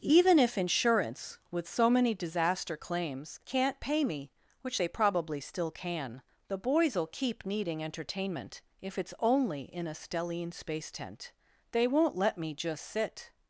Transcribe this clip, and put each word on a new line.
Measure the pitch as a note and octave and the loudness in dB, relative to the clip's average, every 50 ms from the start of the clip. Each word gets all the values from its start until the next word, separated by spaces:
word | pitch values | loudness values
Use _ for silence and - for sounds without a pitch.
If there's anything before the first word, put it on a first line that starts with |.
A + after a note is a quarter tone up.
| - | 4
"Even | - D4 E4+ F4 F#4 F4 D#4 | 8 6 8 8 8 8 8
if | B3 A#3 - | 6 4 4
Insurance, | G#3 F3+ F3+ - - - A#3+ A#3 G#3+ D3+ A2+ B2 - - - - _ _ _ | 0 0 0 0 2 4 4 4 4 2 0 -4 -8 -12 -14 -14 _ _ _
with | - F3 E3+ | -6 -6 -4
so | - - - A#3 A#3 | -4 2 4 4 6
many | B3 B3+ B3 A#3 A3 | 6 6 4 2 2
disaster | - F3+ D#3+ E3 F3 E3 E3+ F#3 - - - D#3+ | -2 -4 -4 0 2 2 2 2 0 -4 -6 -6
claims, | - - - F3 F3 F3 D#3 C3+ C3 D3 - - - _ | -8 -4 -4 -2 -2 -2 -4 -4 -6 -10 -12 -16 -18 _
can't | - - C4 B3+ C4+ B3+ _ | -2 0 2 2 2 -2 _
pay | - B3 D4+ D#4 D4+ | -4 -2 0 2 2
me | A3 D#3 C#3+ C3+ - _ _ _ _ _ _ | 0 0 -4 -8 -10 _ _ _ _ _ _
which | - B3+ - | -10 -6 -2
they | - F#3 E3+ | -2 -2 -2
probably | - - A3 G3+ F#3+ F3+ D#3 D#3+ D3+ C#3+ | 2 2 2 4 4 2 -2 -2 -6 -6
still | - - - F#3 E3+ D#3+ | -6 -6 -4 -4 -4 -4
can. | D#3 - - F3 F3 E3 C#3 B2 A2+ C3+ _ _ _ _ _ _ | -4 -6 -6 -4 -4 -4 -4 -6 -8 -10 _ _ _ _ _ _
The | G3 | -6
boys'll | F#3+ - B3 C#4 D#4+ E4 D4 A3 F#3 D#3+ | -4 0 0 2 2 2 2 0 -2 -2
keep | D#3+ - - C4+ B3 A3 _ - | -2 -4 -4 -2 -2 -2 _ -4
needing | F#3+ G3+ G#3+ G#3 E3+ D#3+ D#3 | -4 -2 -2 -2 -2 -2 -2
entertainment, | D#3 D#3 D#3 - D#3 - - G3 F#3+ G3 F3 C#3 G2 - - - _ _ _ _ | -4 -6 -6 -8 -10 -8 -6 -4 -4 -2 -4 -4 -6 -8 -12 -18 _ _ _ _
if | - F#3+ - | -12 -6 -4
it's | G3 F3 - - - | -4 -6 -6 -4 0
only | A#3 A3+ B3+ C#4 C4+ G3+ D3+ C#3 B2+ - - | 2 4 4 4 2 0 -2 -6 -8 -8 -8
in | F3 E3+ | -6 -6
a | D#3+ D3+ | -6 -6
stellene | - - - - E3 F3 E3+ E3+ F3 F3 E3+ | -8 -10 -4 -4 -2 -2 -2 -4 -4 -4 -6
space | - - - - D#3 D#3 D#3 - | -8 -10 -6 -6 -6 -6 -6 -10
tent. | - - C3+ F#2 G2+ - - - _ _ _ _ _ _ _ _ | -10 -10 -10 -10 -10 -14 -16 -18 _ _ _ _ _ _ _ _
They | - A#3 A#3+ | 0 0 2
won't | B3 C4 D4+ E4 D4 - | 4 4 4 4 4 2
let | F3+ F#3+ A3+ A3 | 2 0 2 0
me | F3+ D#3+ D#3 D3+ | 0 -6 -6 -6
just | - - E3 D#3 - - | -4 -4 -4 -4 -4 -8
sit... | - - G#3+ A3 - _ - - - _ _ _ | -6 -2 -2 -2 -2 _ -14 -20 -20 _ _ _